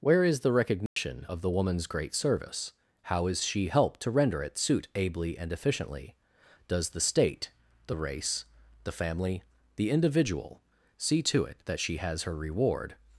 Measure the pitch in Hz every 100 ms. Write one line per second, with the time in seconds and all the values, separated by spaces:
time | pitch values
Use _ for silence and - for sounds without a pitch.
0 | 135 180 180 143 135 120 113 95 107 -
1 | - 64 69 85 90 90 95 87 80 80
2 | 78 - 147 104 - - - _ _ _
3 | - 90 90 90 - 104 92 147 117 -
4 | 123 123 139 78 71 - - 131 - 101
5 | 95 85 85 - 85 85 143 135 - 69
6 | 67 _ _ _ - - - 87 85 85
7 | - 160 101 - - _ _ _ - 85
8 | 73 69 - - - - - - - -
9 | 85 82 92 92 _ _ _ - 107 151
10 | 165 151 131 78 - - _ _ _ _
11 | - 160 - 131 - - - 82 - 80
12 | 90 80 - 80 78 85 123 76 - -
13 | _